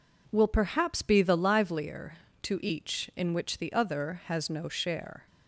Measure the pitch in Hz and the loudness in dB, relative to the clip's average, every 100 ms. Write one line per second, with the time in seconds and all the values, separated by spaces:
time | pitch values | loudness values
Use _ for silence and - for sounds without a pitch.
0 | _ _ _ 214 214 220 196 302 339 - | _ _ _ 4 4 4 2 2 0 -2
1 | - 208 185 170 190 214 190 160 151 139 | 4 6 6 4 4 2 2 -2 -4 -10
2 | 170 - - _ - 190 - 156 - - | -12 -16 -20 _ -6 -4 -2 -4 -6 -8
3 | - - 175 170 - - 170 - 220 147 | -8 -4 -2 -2 -4 -6 -2 -2 -2 -2
4 | 147 175 - 165 156 156 165 - 180 165 | -6 -8 -6 -4 -4 -6 -6 -4 -4 -4
5 | - - _ _ | -8 -16 _ _